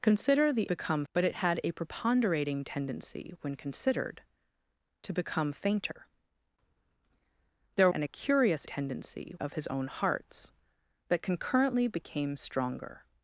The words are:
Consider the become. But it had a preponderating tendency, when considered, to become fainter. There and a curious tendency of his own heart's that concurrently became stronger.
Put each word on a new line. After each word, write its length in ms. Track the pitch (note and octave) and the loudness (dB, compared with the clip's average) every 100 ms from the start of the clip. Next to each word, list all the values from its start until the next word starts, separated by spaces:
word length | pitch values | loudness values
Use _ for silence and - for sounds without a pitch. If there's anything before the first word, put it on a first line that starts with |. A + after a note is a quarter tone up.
Consider 500 | - G#3 - C#4 D4+ | 6 4 4 4 4
the 180 | A#3+ - | 2 0
become. 380 | F3 - D#3 D3 | -2 0 0 0
But 120 | F3 | 0
it 100 | F3+ | 0
had 240 | - F3+ E3+ | 2 0 2
a 100 | E3+ | -2
preponderating 880 | - E3 - A3+ B3 A3 D#3 C#3+ C#3 | -4 -8 -2 2 4 4 2 0 -2
tendency, 720 | C#3 C#3+ C#3 - - - - F3 | -4 -4 -4 -4 -8 -10 -12 -8
when 160 | C#3+ C#3 | -6 -6
considered, 680 | C#3+ - C4 G3+ - - _ _ _ _ _ _ _ _ | -6 -2 0 0 -4 -8 _ _ _ _ _ _ _ _
to 100 | - | -6
become 380 | F3+ E3+ - D3 | -4 -2 -2 -2
fainter. 560 | C#3+ G3+ G#3 - - - _ _ _ _ _ _ _ _ _ _ _ _ _ _ _ _ | 0 0 0 -2 -10 -16 _ _ _ _ _ _ _ _ _ _ _ _ _ _ _ _
There 160 | - F#3 | 6 6
and 160 | E3 | 6
a 40 | |
curious 600 | D3 - - C#4 A#3+ D#3 | -2 -4 2 4 6 2
tendency 680 | - - C#3 - - - - - | -2 -4 -4 -4 -6 -10 -12 -6
of 160 | C#3+ | -6
his 140 | - D3 | -4 -4
own 200 | C3+ C3+ | -2 -4
heart's 640 | - F#3+ - - - - _ _ _ _ _ _ | 0 0 0 -4 -16 -16 _ _ _ _ _ _
that 140 | E3+ | -2
concurrently 640 | - F3+ - B3+ C4+ B3 A#3+ | 0 -2 2 2 2 2 0
became 500 | E3 - D3 C#3+ C#3+ | -2 -6 -4 -2 -4
stronger. 680 | - - B2+ C3 - - _ _ | -4 -2 -2 -4 -10 -14 _ _